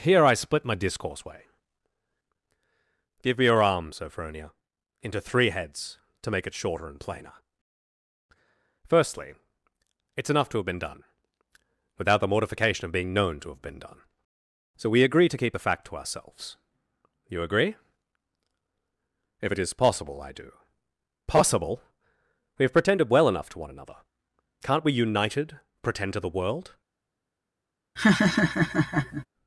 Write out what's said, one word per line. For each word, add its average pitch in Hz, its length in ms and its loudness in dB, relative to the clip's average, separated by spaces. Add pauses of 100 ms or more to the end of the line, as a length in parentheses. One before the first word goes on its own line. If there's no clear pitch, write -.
Here 170 240 6
I 127 80 8
split - 320 -2
my 117 80 -2
discourse 90 500 -4
way 76 200 -18 (1800)
(give 127 160 0
me 127 80 4
your 117 160 6
arm, 87 320 2
Sophronia), 78 600 -12 (500)
into 104 180 -6
three 123 300 0
heads, 85 480 -10 (240)
to - 80 -8
make 95 160 -4
it - 80 -10
shorter 82 340 -6
and 71 100 -18
plainer. 76 360 -14 (1500)
Firstly, 87 460 0 (840)
it's - 140 -8
enough 147 200 0
to 120 80 -4
have 98 60 -4
been 90 140 -6
done, - 260 -12 (920)
without 101 240 6
the 101 60 2
mortification 107 580 0
of 85 60 -8
being 90 200 -2
known 92 280 0
to - 100 -14
have 71 100 -18
been - 180 -16
done. - 200 -20 (760)
So - 140 -6
we 120 160 4
agree 160 240 4
to 143 80 -4
keep 120 180 -2
the - 60 -10
fact - 300 -4
to - 80 -12
ourselves. - 640 -14 (680)
You 85 140 -6
agree?' 110 340 0 (1700)
'If 101 100 -4
it 98 100 -2
is 90 140 -4
possible, 76 480 0
I 69 120 -14
do.' - 220 -20 (720)
'Possible! 95 540 0 (760)
We 131 80 4
have 127 80 0
pretended 170 360 4
well 135 200 6
enough 85 220 -4
to - 80 -16
one 76 120 -12
another. 69 240 -20 (680)
Can't 151 220 0
we, 151 80 2
united, 117 680 0 (220)
pretend 101 320 -4
to 107 40 -2
the 92 80 -6
world? 95 480 -4 (2750)